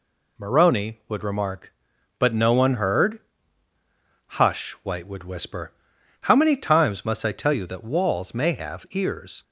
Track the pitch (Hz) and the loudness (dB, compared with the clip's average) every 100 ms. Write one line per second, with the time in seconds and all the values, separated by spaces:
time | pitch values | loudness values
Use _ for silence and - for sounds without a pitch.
0 | _ _ _ _ 101 131 175 113 107 110 | _ _ _ _ 2 6 6 4 -2 -10
1 | _ 104 104 104 98 95 - _ _ _ | _ -4 -2 -2 -2 -6 -14 _ _ _
2 | _ _ 123 113 113 120 131 117 98 110 | _ _ 0 4 4 4 4 2 0 2
3 | 202 220 _ _ _ _ _ _ _ _ | 0 -2 _ _ _ _ _ _ _ _
4 | _ _ _ - 113 - - - 98 90 | _ _ _ 2 2 2 -12 -10 -6 -6
5 | 92 98 87 90 - 90 82 _ _ _ | -6 -10 -8 -8 -6 -8 -10 _ _ _
6 | _ _ - 240 311 269 - 156 135 101 | _ _ 2 4 4 0 2 4 4 0
7 | 113 110 110 - 147 135 90 92 110 156 | -4 -2 -4 -2 -2 0 -4 -8 -4 -2
8 | 185 90 95 113 156 127 76 85 - 190 | 0 -2 -4 -4 -2 -4 -8 -10 -10 -6
9 | 180 82 92 - _ | -4 -6 -10 -14 _